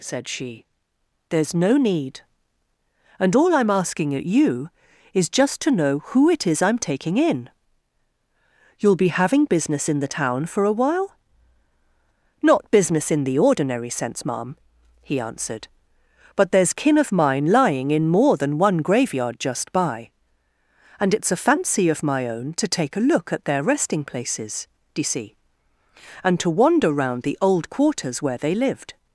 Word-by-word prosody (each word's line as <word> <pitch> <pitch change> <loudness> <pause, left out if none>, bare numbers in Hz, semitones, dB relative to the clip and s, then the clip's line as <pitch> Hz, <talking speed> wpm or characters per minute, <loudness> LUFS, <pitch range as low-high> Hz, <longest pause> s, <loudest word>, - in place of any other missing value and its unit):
said 125 -4 -8
she. 120 -4 -9 0.6
"There's 160 0 -1
no 185 +9 +3
need. 175 - -1 1.0
And 190 +2 +2
all 330 +7 +5
I'm 260 -8 +3
asking 175 -7 -1
at 135 - -6
you 175 - +1 0.4
is 185 -4 +1
just 275 +6 +1
to 315 - +1
know 145 - +1
who 265 - +3
it 320 - 0
is 160 -1 +1
I'm 215 +7 +2
taking 160 - -4
in. 140 - 0 1.3
You'll 200 -3 +4
be 185 +1 +3
having 185 - +3
business 155 - -1
in 150 -3 0
the 140 -1 -5
town 135 0 -2
for 200 +3 -1
a 210 +1 +2
while?" 330 - -1 1.3
"Not 305 -2 +4
business 170 -8 +3
in 150 -4 0
the 130 +1 -1
ordinary 130 - +1
sense, - - -6
ma'am," - - -7 0.5
he - - -4
answered. - - -8 0.7
"But 200 -3 +2
there's 185 -3 +4
kin 305 +1 +3
of 295 - +2
mine 145 -6 +2
lying 175 - +3
in 155 +1 +1
more 230 - +4
than 145 +4 -2
one 200 -4 +4
graveyard 150 - 0
just 130 +2 -4
by, 140 - -2 0.9
and 200 -1 +1
it's 215 -2 +1
a 180 - -3
fancy 280 - +2
of 155 -1 -2
my 135 -4 -2
own 120 +7 -8
to 215 - -2
take 165 -1 -2
a 215 +6 0
look 295 - +1
at 160 - -5
their 140 -2 -1
resting 275 - 0
places, 120 -5 -6 0.3
d'ye - - -3
see, - - -4 0.9
and 185 -1 +2
to 175 - 0
wander 260 - +4
round 130 -4 -2
the 145 - -4
old 190 -4 +1
quarters 275 - -1
where 130 -4 -3
they 150 +6 -2
lived. 260 +6 -3
170 Hz, 165 wpm, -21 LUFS, 140-230 Hz, 1.3 s, all